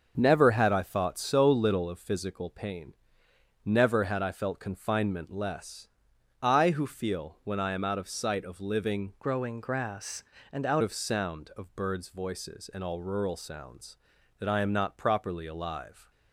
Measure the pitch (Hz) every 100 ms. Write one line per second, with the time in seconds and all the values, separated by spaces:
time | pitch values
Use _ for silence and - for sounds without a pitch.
0 | _ - 123 151 135 110 110 98 90 101
1 | 90 - - 139 139 127 110 95 85 87
2 | - 98 95 - 87 - 104 90 73 _
3 | _ _ _ _ _ _ 101 113 123 113
4 | 98 101 95 - 98 92 104 95 - 107
5 | 104 90 76 95 101 80 - - - _
6 | _ _ _ _ 123 139 170 151 139 -
7 | 113 90 76 - - 101 95 95 98 98
8 | 92 - 113 101 92 87 98 107 104 101
9 | 95 _ 143 131 123 117 110 131 117 98
10 | - - _ - - 139 131 151 107 -
11 | - 110 92 80 78 - 92 - 95 95
12 | - 92 92 92 - - - 95 92 85
13 | 90 101 98 82 - 76 65 58 - -
14 | _ _ _ _ 101 104 101 104 98 -
15 | 120 107 101 87 80 82 85 76 58 -
16 | - _ _